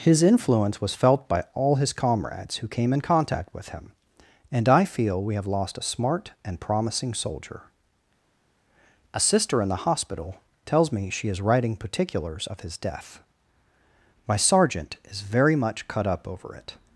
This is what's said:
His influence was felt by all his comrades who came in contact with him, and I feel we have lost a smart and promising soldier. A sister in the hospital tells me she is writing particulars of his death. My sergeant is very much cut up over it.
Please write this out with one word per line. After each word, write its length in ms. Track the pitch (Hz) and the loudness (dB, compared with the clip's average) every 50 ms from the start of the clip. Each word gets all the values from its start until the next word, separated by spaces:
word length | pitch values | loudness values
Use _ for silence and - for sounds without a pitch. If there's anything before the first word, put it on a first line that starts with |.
| - | 6
His 200 | 170 165 156 165 | 6 6 6 6
influence 580 | 185 240 240 - - 123 110 104 104 104 - | 6 6 4 4 4 2 4 4 0 -2 -2
was 140 | 107 98 - | -4 -6 -2
felt 320 | - - 127 135 135 - | 4 4 4 4 4 2
by 160 | _ 87 87 - _ _ | _ -2 -2 -2 _ _
all 220 | 123 135 139 143 | -2 2 2 2
his 180 | 135 143 131 - | 2 0 -2 -2
comrades 600 | - - 123 117 107 80 - - 92 92 - - | -2 0 0 2 0 -2 -6 -8 -12 -10 -10 -8
who 100 | - - | -8 -8
came 240 | 107 - - 117 120 | -6 -4 -2 0 0
in 100 | 135 143 | 0 -2
contact 520 | - - 170 160 151 - - - - - - | 0 2 2 2 2 0 -4 -6 -6 -10 -14
with 160 | - - - | -16 -14 -12
him, 220 | - 78 78 - _ _ _ _ _ _ _ _ _ _ _ _ | -14 -14 -14 -18 _ _ _ _ _ _ _ _ _ _ _ _
and 160 | - 120 110 | -2 0 4
I 160 | 127 131 165 196 | 6 6 6 6
feel 380 | 185 - - 117 104 90 92 | 2 0 -2 -2 0 0 -2
we 140 | 98 107 107 | -2 -2 -4
have 100 | 101 98 | -4 -4
lost 320 | 98 98 98 98 - - | -4 -2 -2 -4 -4 -6
a 60 | - - | -8 -8
smart 480 | - - - 117 131 165 180 - - - _ - | -8 -4 -2 -2 -2 -2 -2 -6 -12 -20 _ -10
and 160 | 98 90 80 | -10 -10 -8
promising 540 | - - 107 107 113 113 - - - 127 110 | -4 -2 0 0 0 -2 -4 -4 -6 -6 -6
soldier. 520 | - - - 78 67 - - - - - _ _ _ _ _ _ _ _ _ _ _ _ _ _ _ _ _ _ _ _ _ _ _ _ _ _ _ _ _ - | -6 -6 -6 -8 -8 -12 -16 -18 -18 -18 _ _ _ _ _ _ _ _ _ _ _ _ _ _ _ _ _ _ _ _ _ _ _ _ _ _ _ _ _ -4
A 40 | 104 | -2
sister 440 | - - 202 214 208 - 143 120 101 | 0 2 2 2 2 2 2 2 2
in 40 | |
the 100 | 98 92 | 0 -2
hospital 580 | 87 - 160 160 - - _ 98 - - 90 95 - _ _ _ _ _ | 0 0 0 0 0 -2 _ -8 -8 -8 -12 -12 -16 _ _ _ _ _
tells 280 | - 147 156 165 156 | 2 2 2 4 2
me 180 | 120 101 98 92 | 0 -4 -4 -6
she 180 | - - - | -6 -6 -4
is 140 | 107 95 92 | -4 -4 0
writing 340 | 98 107 120 127 120 113 110 | 2 4 4 4 2 0 -4
particulars 720 | - - 95 - - 185 180 - 92 78 85 80 - - - | -4 -8 -6 -4 -4 -4 -2 -2 -6 -4 -6 -8 -10 -10 -10
of 120 | 104 - | -10 -10
his 160 | - 85 80 | -10 -12 -12
death. 460 | - - 98 - - - - - - _ _ _ _ _ _ _ _ _ _ _ _ _ _ _ _ _ _ _ _ _ - | -6 -6 -6 -6 -8 -14 -16 -20 -20 _ _ _ _ _ _ _ _ _ _ _ _ _ _ _ _ _ _ _ _ _ -2
My 80 | 107 | 0
sergeant 600 | 98 - - 196 - 180 135 - 82 71 - - _ _ | 2 2 4 6 6 4 4 2 -6 -8 -10 -14 _ _
is 160 | - 98 98 | -14 -14 -12
very 340 | 101 101 107 123 139 156 160 | -8 0 2 4 4 4 4
much 320 | 147 120 113 110 - - - | 2 0 -2 -4 -6 -12 -6
cut 180 | - 110 101 | -4 -2 0
up 220 | 101 90 - - 95 | 0 -2 -2 -4 -12
over 260 | 92 87 - - - | -12 -12 -12 -16 -16
it. 200 | - - - - - _ _ _ | -16 -18 -18 -20 -20 _ _ _